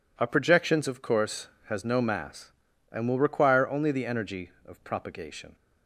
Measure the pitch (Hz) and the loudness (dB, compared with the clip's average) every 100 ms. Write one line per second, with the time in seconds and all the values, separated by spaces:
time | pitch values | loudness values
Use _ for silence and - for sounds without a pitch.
0 | _ - 120 151 139 170 - 160 143 123 | _ -4 0 0 4 4 4 0 0 -8
1 | - 113 107 - - _ - 104 117 123 | 0 0 0 -6 -14 _ -8 -6 -2 0
2 | 117 98 71 - - _ _ _ _ - | 0 -2 -6 -16 -20 _ _ _ _ -4
3 | 120 127 143 - 143 131 131 143 151 135 | -2 0 0 4 6 6 2 -2 -2 -2
4 | 120 120 98 95 87 _ - 90 - 101 | -4 -4 -6 -8 -10 _ -20 -20 -8 -8
5 | 98 90 78 - - _ _ _ | -8 -12 -12 -14 -18 _ _ _